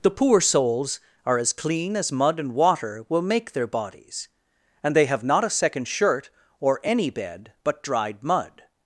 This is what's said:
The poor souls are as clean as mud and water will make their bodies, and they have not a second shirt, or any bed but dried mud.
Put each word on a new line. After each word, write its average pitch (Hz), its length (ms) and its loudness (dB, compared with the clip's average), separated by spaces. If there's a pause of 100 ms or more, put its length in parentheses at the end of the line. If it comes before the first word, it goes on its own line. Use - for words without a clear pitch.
The 196 100 4
poor 240 300 4
souls 131 580 0 (280)
are 127 100 2
as 120 160 0
clean 165 420 -4
as 202 160 -4
mud 147 280 2
and 139 140 -6
water 117 540 0
will 170 140 0
make 220 300 -2
their 127 160 -2
bodies, - 640 -8 (520)
and 147 140 -2
they 151 100 6
have 127 180 -2
not 147 200 2
a 214 60 -4
second 143 380 -2
shirt, 151 440 0 (280)
or 135 240 2
any 208 280 0
bed 95 420 -10 (100)
but 147 200 -4
dried 110 400 -4
mud. 156 400 -4 (220)